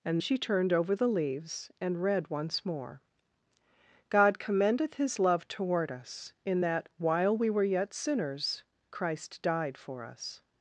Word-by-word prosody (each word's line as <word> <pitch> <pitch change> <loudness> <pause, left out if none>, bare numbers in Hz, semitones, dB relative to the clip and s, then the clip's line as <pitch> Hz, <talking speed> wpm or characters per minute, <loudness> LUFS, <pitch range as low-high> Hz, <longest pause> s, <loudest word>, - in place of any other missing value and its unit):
And 165 0 0
she 260 +11 +1
turned 185 -6 +1
over 175 +4 +3
the 245 +4 +2
leaves 160 - -2
and 180 -1 -2
read 190 -4 +1
once 150 +5 -2
more: 140 -7 -7 1.1
"'God 205 -1 +7
commendeth 215 +9 +2
his 275 -6 -1
love 180 -2 +3
toward 175 -7 -1
us, 125 -1 -11
in 185 -2 +1
that, 165 -2 0
while 175 +5 +3
we 225 -1 +2
were 210 -2 +2
yet 195 +1 0
sinners, 150 - -2 0.3
Christ 165 -4 -5
died 165 -5 -1
for 130 -4 -10
us.'" - - -10
180 Hz, 155 wpm, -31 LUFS, 160-200 Hz, 1.1 s, God